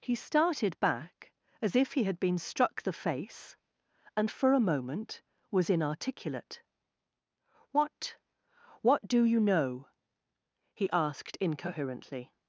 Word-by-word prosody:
He 245 - -1
started 300 - +1
back - - -2 0.3
as 215 0 +2
if 260 +1 +4
he 255 -6 +2
had 190 -3 -2
been 180 -1 +1
struck 170 - 0
the - - -1
face, - - -6 0.6
and 215 0 +1
for 265 0 +4
a 275 - +5
moment 160 - -1 0.3
was 185 -4 +2
inarticulate. 170 - -2 1.1
"What 300 +1 0 0.6
what 245 -3 +4
do 240 +1 +5
you 230 0 +4
know?" 140 -11 +1 0.8
he 195 - -1
asked 150 -5 -1
incoherently. 145 -7 -5
195 Hz, 120 wpm, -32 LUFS, 155-240 Hz, 1.1 s, a